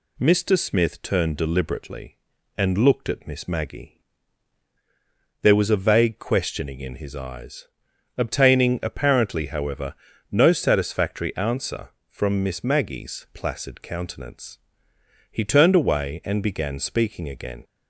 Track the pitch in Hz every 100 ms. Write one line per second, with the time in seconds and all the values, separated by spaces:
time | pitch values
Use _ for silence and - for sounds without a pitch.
0 | _ - 143 180 - 92 - 95 85 -
1 | - 95 82 78 80 87 82 - - 57
2 | 52 _ _ _ _ - 98 92 131 135
3 | - - - 73 - 82 76 57 - _
4 | _ _ _ _ _ _ _ _ _ _
5 | _ _ _ _ 107 104 104 104 98 110
6 | 117 113 - 104 - - 71 65 65 64
7 | 71 71 65 62 58 - _ _ _ _
8 | _ - 120 - 135 131 123 127 107 -
9 | 143 131 113 85 73 78 71 67 69 -
10 | _ _ _ 101 143 180 - 101 90 -
11 | 82 - 85 - 107 127 - - - _
12 | _ - 101 98 98 - 123 143 110 62
13 | 57 - - - 78 67 - 64 - 87
14 | 90 - 60 - - - _ _ _ _
15 | _ _ _ - - 143 170 185 104 73
16 | 71 80 - 104 101 85 73 69 - -
17 | 113 - 78 65 64 58 53 _